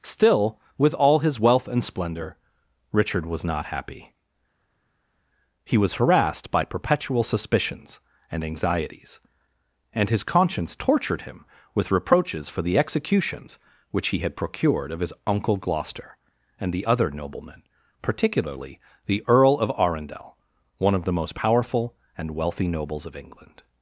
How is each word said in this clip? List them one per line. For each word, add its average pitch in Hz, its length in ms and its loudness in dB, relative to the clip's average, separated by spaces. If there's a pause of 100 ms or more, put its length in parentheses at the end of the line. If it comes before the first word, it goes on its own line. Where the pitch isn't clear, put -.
Still, 117 560 2 (180)
with 147 160 4
all 147 260 4
his 139 200 0
wealth 120 280 4
and 120 160 0
splendor, 85 540 -6 (540)
Richard 104 340 0
was 82 200 -4
not 76 220 -4
happy. - 480 -10 (1500)
He - 120 2
was 101 180 4
harassed 123 560 2
by 82 140 0
perpetual - 580 -2
suspicions - 800 -2 (300)
and 82 140 -4
anxieties, 80 760 -4 (720)
and 104 160 0
his 113 140 0
conscience - 540 0
tortured - 460 0
him - 240 -16 (280)
with 101 160 0
reproaches 90 580 2
for - 140 -6
the 90 140 2
executions - 840 -2 (320)
which - 180 -2
he 90 100 0
had 85 180 -4
procured 82 560 -2
of 82 80 -6
his 85 120 -2 (140)
uncle 101 300 0
Gloucester - 600 -6 (420)
and 90 120 -2
the 90 120 -4
other 117 280 2
noblemen, 73 520 -12 (380)
particularly 73 800 -4 (260)
the 101 200 -2
Earl 135 320 6
of 113 200 0
Arundel, 82 580 -2 (420)
one 98 160 4
of 90 100 -2
the 92 80 0
most 82 220 -2
powerful 117 600 0 (220)
and 78 180 -8
wealthy 82 320 -2
nobles 76 400 -6
of 76 80 -14
England. - 480 -20 (180)